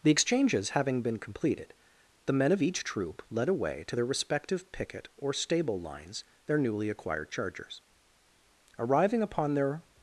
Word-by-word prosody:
The 155 - +9
exchanges 245 - +5
having 135 -3 +1
been 115 -2 -1
completed, - - -3 0.5
the 135 - +1
men 135 +3 +5
of 195 - +4
each 185 - +2
troop - - -5
led - - -1
away 190 -1 0
to - - -4
their 120 -1 +1
respective 155 +8 -1
picket - - -8
or 140 0 -2
stable 165 - +1
lines 80 +6 -9 0.2
their 150 0 +3
newly 105 -5 0
acquired 80 -7 -4
chargers. - - -6 1.0
Arriving 190 - +4
upon 150 -8 0
their 140 +3 +1
140 Hz, 155 wpm, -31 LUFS, 115-170 Hz, 1.0 s, The